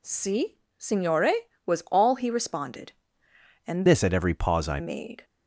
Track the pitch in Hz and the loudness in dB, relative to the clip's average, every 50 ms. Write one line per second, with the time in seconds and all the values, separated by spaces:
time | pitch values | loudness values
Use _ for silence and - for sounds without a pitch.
0 | _ - - - - 196 196 233 349 440 _ _ _ _ _ _ - - 220 196 | _ -6 -6 -4 -2 -2 -2 -2 -2 -4 _ _ _ _ _ _ -6 -4 -2 -2
1 | 180 170 160 156 185 294 415 466 - _ _ _ _ - 170 165 - - - 190 | 0 0 2 2 2 2 0 0 -4 _ _ _ _ -2 -2 -2 -2 0 2 4
2 | 208 240 262 254 247 240 233 233 - - - 156 143 127 113 - - - _ _ | 4 4 2 0 -2 -4 -2 -4 -4 -4 -6 -8 -8 -10 -12 -16 -18 -20 _ _
3 | _ _ _ _ _ _ _ _ _ _ _ _ _ - 165 180 185 180 160 - | _ _ _ _ _ _ _ _ _ _ _ _ _ -6 -4 2 6 6 6 6
4 | - 92 87 90 85 90 80 _ - 90 85 82 76 80 71 71 - - 71 69 | 4 0 0 2 0 0 0 _ 0 2 2 0 0 -2 -4 -4 -6 -6 -10 -10
5 | - - - - _ _ _ _ _ | -10 -14 -16 -18 _ _ _ _ _